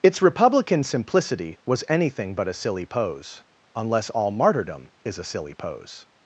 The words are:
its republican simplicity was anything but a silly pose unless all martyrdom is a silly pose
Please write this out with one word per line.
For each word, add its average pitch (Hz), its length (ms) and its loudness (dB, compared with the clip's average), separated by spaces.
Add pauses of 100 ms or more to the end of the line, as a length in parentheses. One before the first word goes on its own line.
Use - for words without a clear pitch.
its 185 160 6
republican 196 640 4
simplicity 113 800 -2
was 123 240 0
anything 131 460 0
but 95 140 -2
a 92 80 -4
silly 92 320 -4
pose 92 560 -6 (320)
unless 113 340 -2
all 104 220 0
martyrdom 101 580 0 (160)
is 92 140 -6
a 87 40 -10
silly 78 300 -8
pose - 540 -12 (180)